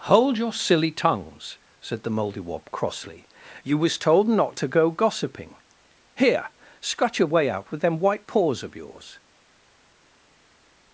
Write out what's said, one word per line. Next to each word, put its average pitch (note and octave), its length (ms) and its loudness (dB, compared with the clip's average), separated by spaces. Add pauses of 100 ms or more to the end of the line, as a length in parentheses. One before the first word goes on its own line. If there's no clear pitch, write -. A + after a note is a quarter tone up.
"Hold A#3 340 4
your A3+ 120 -4
silly D#3+ 400 2
tongues," G2 680 -2 (200)
said - 220 -8
the - 80 -6
Mouldiwarp G2+ 640 -6
crossly. - 560 -8 (360)
"You C#3+ 160 -2
was D#3+ 180 0
told F#3 320 4
not F#3+ 300 0
to D3+ 100 -4
go D#3+ 240 4
gossiping. D#3+ 680 -4 (600)
Here! G#3 340 2 (300)
scratch - 400 -4
your E3+ 80 4
way D3+ 200 2
out G2 220 -6
with D3+ 100 -8
them E3 200 0
white G3 260 0
paws E3 380 0
of F2+ 100 -14
yours." - 460 -18 (1700)